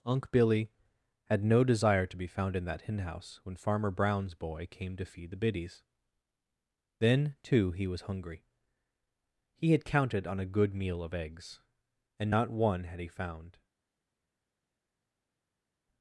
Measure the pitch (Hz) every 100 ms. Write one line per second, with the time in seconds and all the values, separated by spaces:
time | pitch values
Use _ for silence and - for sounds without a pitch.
0 | 120 135 - 123 113 110 110 _ _ _
1 | _ _ _ 104 107 113 127 110 110 98
2 | 92 90 90 - 95 92 87 85 - 107
3 | 90 90 - - 98 92 - 104 107 92
4 | 101 101 95 82 82 78 87 - 92 92
5 | 92 - 87 95 113 95 87 - _ _
6 | _ _ _ _ _ _ _ _ _ _
7 | 113 131 147 - - 127 92 87 95 90
8 | - 95 87 80 _ _ _ _ _ _
9 | _ _ _ _ _ _ 165 156 - 147
10 | 131 101 87 95 95 101 104 98 95 87
11 | 85 87 80 82 - - _ _ _ _
12 | _ _ 104 107 117 113 110 90 87 87
13 | 87 - 90 82 82 _ _ _ _ _
14 | _ _ _ _ _ _ _ _ _ _
15 | _ _ _ _ _ _ _ _ _ _